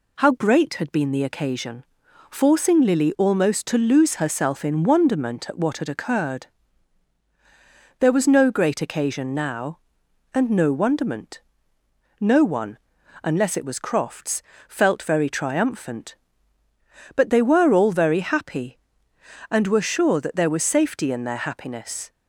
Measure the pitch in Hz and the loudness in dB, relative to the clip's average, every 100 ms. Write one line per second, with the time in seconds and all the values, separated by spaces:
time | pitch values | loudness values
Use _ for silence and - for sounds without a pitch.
0 | _ - 285 254 208 277 311 - 160 151 | _ 0 2 2 2 4 2 -4 -4 -2
1 | 143 139 135 - 139 127 123 120 - _ | 0 -2 -4 -4 -6 -4 -8 -12 -20 _
2 | _ _ - - 277 311 - 339 240 170 | _ _ -20 2 4 4 4 4 4 4
3 | 151 - 196 190 190 208 - 240 226 277 | 0 2 0 2 2 0 -2 0 4 4
4 | 320 - 156 - 143 139 151 156 175 320 | 4 0 -4 0 -2 -2 -2 0 2 4
5 | 320 180 120 120 - - 160 - 147 147 | 2 0 -4 -8 -12 -4 -4 -4 -8 -8
6 | - 240 147 131 - _ _ _ _ _ | -4 -4 -4 -8 -12 _ _ _ _ _
7 | _ _ _ _ _ _ _ _ _ _ | _ _ _ _ _ _ _ _ _ _
8 | 254 262 262 277 262 220 156 139 160 160 | 2 4 4 6 4 2 0 -2 -6 -2
9 | 143 139 131 139 147 117 131 165 _ _ | -2 -4 -6 -6 -6 -8 -10 -12 _ _
10 | _ _ _ 254 247 202 156 139 214 294 | _ _ _ -2 0 2 2 2 0 0
11 | 240 113 - - _ _ _ _ _ _ | -2 -6 -12 -20 _ _ _ _ _ _
12 | _ _ 208 277 262 127 107 107 _ _ | _ _ 2 4 2 -2 -6 -12 _ _
13 | _ - 165 165 208 - 135 123 - 220 | _ -8 -4 0 0 -2 -8 -10 -4 -4
14 | 127 - - - _ - _ - 196 190 | -4 -10 -10 -10 _ -20 _ 0 0 2
15 | - 156 143 - 139 147 247 - - 117 | -2 -2 0 -4 -4 -2 -2 -4 -12 -12
16 | - - _ _ _ _ _ _ _ - | -12 -20 _ _ _ _ _ _ _ -20
17 | - - 262 233 240 330 339 185 214 180 | -8 -2 2 2 4 4 4 4 4 2
18 | 160 170 175 302 - 143 127 _ _ _ | 0 0 -2 -4 -4 -8 -10 _ _ _
19 | _ _ - - - 220 196 214 - - | _ _ -20 -20 -4 -2 2 0 0 0
20 | 339 160 - - 165 160 - 294 311 - | 0 0 -2 -2 0 0 0 0 0 -2
21 | 143 123 120 120 151 - 131 120 - - | -4 -4 -6 -6 -8 -10 -12 -12 -12 -14
22 | - _ | -14 _